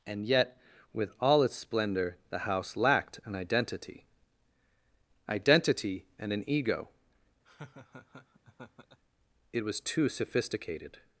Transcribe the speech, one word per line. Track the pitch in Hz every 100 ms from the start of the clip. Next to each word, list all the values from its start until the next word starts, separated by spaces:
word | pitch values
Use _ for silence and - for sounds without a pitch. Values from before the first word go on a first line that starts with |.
And | - 104
yet | 107 127 120 - - - -
with | 113 101 -
all | 131 151
its | 131
splendor, | - - 113 107 95 90 - _
the | 92
house | - 95 92
lacked | 104 123 123 - -
an | -
identity | 98 90 117 110 92 - - _ _ _ _ _ _ _ _ _ _ _ _ -
identity | 107 139 160 160 131 101 95 _ -
and | 104
an | 104
ego. | 101 147 117 80 - _ _ _ _ _ _ - 139 139 123 127 - 127 127 _ - _ 120 - - - _ _ _ _ _
It | 120
was | 107 -
too | - - 147
sophisticated. | - 117 123 - 107 - 78 73 - _ _